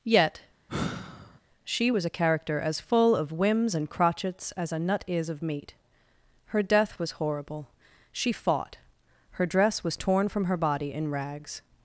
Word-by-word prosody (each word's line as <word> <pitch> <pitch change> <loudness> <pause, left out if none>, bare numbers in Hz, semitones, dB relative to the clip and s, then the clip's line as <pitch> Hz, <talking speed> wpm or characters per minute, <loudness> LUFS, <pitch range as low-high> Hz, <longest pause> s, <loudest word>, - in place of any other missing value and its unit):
"Yet, 225 -3 +5 1.2
she 240 +1 +2
was 210 -7 +1
a 170 - -4
character 160 -3 +1
as 155 0 -2
full 230 -1 +5
of 155 -5 -2
whims 215 +4 +2
and 150 -1 -2
crotchets 175 +3 0
as 170 -3 -4
a 160 - -2
nut 190 +4 0
is 170 -2 -2
of 160 0 -7
meat. 150 -3 -6 0.7
Her 210 -1 +1
death 210 +1 +3
was 170 -1 -5
horrible. 150 -2 -4 0.4
She - - 0
fought - - -1 0.5
her 180 - 0
dress 195 +5 +3
was 165 -2 -2
torn 195 +1 +2
from 200 -1 -1
her 185 0 +1
body 145 -4 -1
in 155 0 -3
rags. 145 +1 -6
170 Hz, 160 wpm, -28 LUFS, 150-200 Hz, 1.2 s, Yet